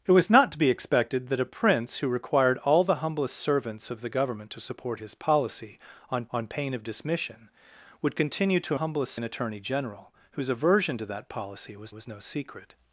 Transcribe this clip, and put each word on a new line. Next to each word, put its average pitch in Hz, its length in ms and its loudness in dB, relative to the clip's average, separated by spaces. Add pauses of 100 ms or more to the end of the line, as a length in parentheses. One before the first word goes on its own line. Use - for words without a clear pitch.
It 190 60 6
was 185 180 6
not 233 200 8
to - 60 -8
be 147 140 4
expected 127 580 0
that 131 100 0
a 127 60 0
prince 131 520 0
who 143 100 -2
required 127 520 2
all 156 240 4
the 175 120 2
humblest 147 420 -4
servants 120 540 -2
of 113 100 -8
the 120 80 -6
government 117 420 -4
to - 80 -12
support 117 400 -6
his 107 140 -14
policy 127 640 0 (320)
on 120 220 -4
on 117 160 -4
pain 139 260 -6
of 110 120 -8
dismission 117 640 -6 (520)
would 147 140 0
continue 180 460 2
to 160 140 -2
humblest 147 420 -2
an 117 80 -2
Attorney 113 380 -6
General 120 500 -6 (220)
whose 131 160 -4
aversion 143 500 2
to 110 80 -6
that 101 220 -8
policy 101 480 -10
was 107 180 -14
was 110 180 -14
no 104 120 -14
secret. - 540 -8 (200)